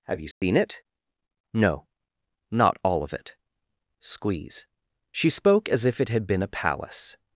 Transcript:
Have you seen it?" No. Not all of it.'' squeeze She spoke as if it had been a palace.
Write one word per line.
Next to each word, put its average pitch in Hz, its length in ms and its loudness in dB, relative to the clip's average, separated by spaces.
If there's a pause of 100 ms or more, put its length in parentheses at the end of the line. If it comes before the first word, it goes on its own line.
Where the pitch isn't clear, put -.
Have 80 160 -6
you 78 80 -10
seen 92 300 2
it?" - 240 -2 (720)
No. 95 340 0 (640)
Not 113 340 4
all 87 200 2
of 71 100 -8
it.'' - 220 -12 (640)
squeeze - 680 -6 (460)
She - 180 0
spoke 202 400 2
as 120 160 0
if 123 140 0
it 135 100 0
had 113 160 -2
been 95 160 0
a 98 60 0
palace. - 720 -6 (180)